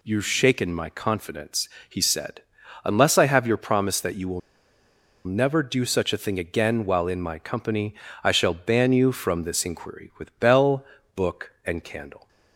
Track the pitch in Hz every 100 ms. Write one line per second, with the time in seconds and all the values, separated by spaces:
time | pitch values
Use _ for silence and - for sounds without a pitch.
0 | - 107 95 - 131 131 92 85 80 -
1 | 110 107 - 76 73 - - - - -
2 | - - 73 - _ _ - - - 104
3 | 147 - 139 139 120 104 - 104 98 -
4 | 90 95 92 90 _ _ _ _ _ _
5 | _ _ 90 98 135 160 131 127 123 123
6 | - 104 - 92 87 117 110 113 98 90
7 | 87 90 87 80 - 120 117 110 104 -
8 | - - 101 - 98 85 - 117 127 127
9 | 131 127 - 85 82 78 90 82 - -
10 | - _ - _ 117 131 139 135 - -
11 | _ - 90 - - _ - 85 - 78
12 | 71 - _ _ _